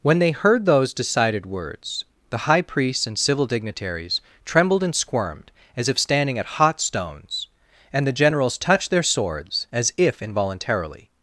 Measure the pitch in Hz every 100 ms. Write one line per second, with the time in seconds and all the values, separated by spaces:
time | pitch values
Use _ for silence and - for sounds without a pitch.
0 | 143 170 170 151 202 240 190 143 131 -
1 | 120 - 113 107 92 95 80 - - -
2 | - _ _ 117 - 165 - - 131 127
3 | 110 104 - 139 127 117 107 - 98 85
4 | 87 - _ _ - 160 185 190 185 160
5 | - 127 92 - - _ _ - 123 127
6 | - 143 139 120 - - 156 156 - 107
7 | 87 73 - - - _ _ _ _ 139
8 | 135 127 147 151 127 - - 190 - 180
9 | 160 - 82 76 76 - - 120 120 -
10 | 175 - 110 104 98 95 - 107 80 -
11 | _ _